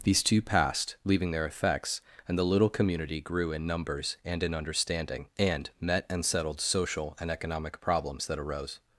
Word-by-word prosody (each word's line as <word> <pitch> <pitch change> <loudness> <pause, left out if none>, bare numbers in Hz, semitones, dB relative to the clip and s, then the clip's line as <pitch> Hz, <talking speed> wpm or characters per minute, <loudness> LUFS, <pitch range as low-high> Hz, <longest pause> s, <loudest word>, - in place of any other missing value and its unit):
These 100 0 +6
two 110 -1 +6
passed, - - +2
leaving 95 -3 +3
their 80 -1 0
effects, 80 - 0 0.3
and 90 - -1
the 90 - +3
little 100 +4 +5
community 80 -7 0
grew 85 +1 -2
in 80 +1 -4
numbers 85 -2 -2
and 85 +1 -4
in 85 -2 +1
understanding, 80 +1 -1
and 90 -7 +1
met 90 +2 +1
and 90 -2 -2
settled 80 -2 +1
social 85 -5 +1
and 85 0 -4
economic 80 -1 -5
problems - - 0
that - - -3
arose. 70 0 -6
85 Hz, 175 wpm, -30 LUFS, 80-90 Hz, 0.3 s, These